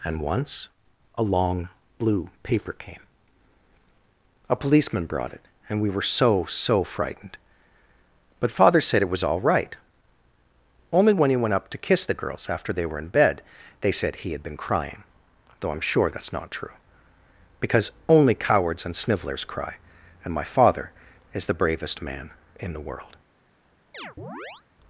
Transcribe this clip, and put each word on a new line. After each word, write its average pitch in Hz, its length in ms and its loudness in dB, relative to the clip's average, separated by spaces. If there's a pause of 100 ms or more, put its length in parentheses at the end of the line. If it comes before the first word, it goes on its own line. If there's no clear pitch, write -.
And 80 160 -4
once 85 500 -4 (480)
a 113 40 0
long, 90 460 0 (300)
blue 104 320 0 (120)
paper - 300 -2
came; - 300 -14 (1500)
a 127 60 2
policeman 139 520 2
brought 64 280 -6
it, - 60 -18 (280)
and 107 140 -2
we 107 80 2
were 95 160 -2
so 104 420 4
so 101 360 2
frightened. - 520 -8 (1000)
But 120 140 0
Father 175 280 6
said 113 220 2
it 92 80 0
was 90 140 0
all 82 160 0
right, 143 340 0 (1160)
only 208 200 6
when 156 180 4
he 131 60 4
went 113 180 2
up 95 160 -2
to - 180 -12
kiss - 180 2
the - 160 -2
girls 69 300 -8
after 87 240 -4
they 85 120 -2
were 78 120 -6
in 80 100 -8
bed 98 340 2 (380)
they 101 120 0
said - 240 -2
he 90 160 -8
had 73 120 -8
been 76 140 -10
crying, 76 460 -4 (580)
though 92 80 -4
I'm 78 160 -6
sure 95 240 2
that's - 240 -8
not 78 160 -8
true. - 260 -10 (840)
Because - 300 2 (180)
only 147 240 8
cowards 90 500 2
and 87 100 -6
snivellers 80 520 -2
cry, - 300 -8 (500)
and 87 80 -6
my 76 100 -4
Father 101 480 4 (420)
is 101 120 -2
the 101 80 -2
bravest 80 480 -2
man 69 300 -10 (280)
in 90 140 -8
the 76 80 -10
world. 67 340 -12 (1700)